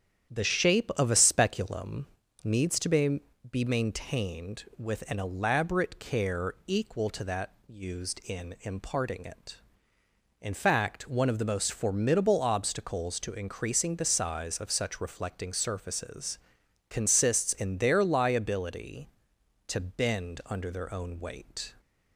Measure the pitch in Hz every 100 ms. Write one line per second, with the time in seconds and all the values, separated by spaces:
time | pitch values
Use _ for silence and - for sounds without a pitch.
0 | _ _ _ 117 101 - 175 208 - -
1 | 123 123 - - 113 - 95 90 101 110
2 | 143 _ _ _ 107 113 165 - 175 160
3 | 143 143 _ _ 120 127 120 120 113 -
4 | - 131 95 82 87 107 - - 110 107
5 | - 98 92 92 107 135 165 180 175 -
6 | - 123 98 87 92 - - 196 214 117
7 | 107 - 95 92 98 _ - 107 92 90
8 | 90 - - 92 87 - 110 98 - 139
9 | 127 - 87 - - - _ _ _ _
10 | _ _ _ _ 107 98 196 135 104 -
11 | - 127 131 110 110 101 - - 110 98
12 | 113 175 196 196 127 104 101 - - 90
13 | 85 - - 101 98 - 113 117 170 170
14 | 160 - 87 80 82 - 104 - 98 -
15 | 95 - 90 - 92 - - 98 - -
16 | - - - - _ _ _ _ _ -
17 | 107 - 127 113 - - 98 92 120 180
18 | 196 139 123 120 104 98 87 82 - 98
19 | 147 _ _ _ _ _ - 110 92 -
20 | 120 104 87 87 - 98 90 92 85 95
21 | 87 85 85 - - - - - _ _
22 | _